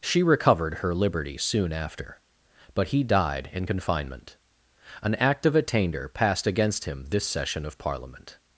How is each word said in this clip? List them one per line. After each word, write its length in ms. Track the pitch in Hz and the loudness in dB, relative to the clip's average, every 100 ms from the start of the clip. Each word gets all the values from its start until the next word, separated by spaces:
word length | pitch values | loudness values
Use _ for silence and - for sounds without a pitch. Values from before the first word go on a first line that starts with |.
She 220 | - 175 | 2 2
recovered 520 | 170 151 - 90 80 | 4 6 6 4 2
her 180 | 78 90 | -2 -2
liberty 440 | 87 101 87 71 69 | 2 0 0 -6 -6
soon 340 | - 110 90 | -2 0 0
after; 480 | 80 76 - - - _ _ _ _ - | -2 -6 -8 -14 -14 _ _ _ _ -8
but 160 | - 95 | -4 0
he 140 | 139 | 0
died 460 | 123 98 80 69 71 | 4 2 2 -2 -6
in 120 | 92 | -6
confinement. 760 | 90 92 - 80 69 67 - - _ _ _ _ - - | -2 -2 0 -2 -2 -12 -16 -20 _ _ _ _ -20 -4
An 120 | 107 | -2
act 300 | 110 127 143 | 2 2 4
of 100 | 160 | 2
attainder 540 | 156 - 113 90 71 69 | 2 2 2 2 -2 -8
passed 380 | - 107 95 - | 0 2 2 0
against 380 | 98 107 - | 2 0 0
him 220 | - 69 67 | -6 -8 -2
this 180 | 101 - | -2 -2
session 380 | 80 69 78 | -4 -4 -4
of 120 | 76 - | -6 -6
parliament. 640 | 76 67 71 73 - - _ | -6 -6 -10 -16 -20 -20 _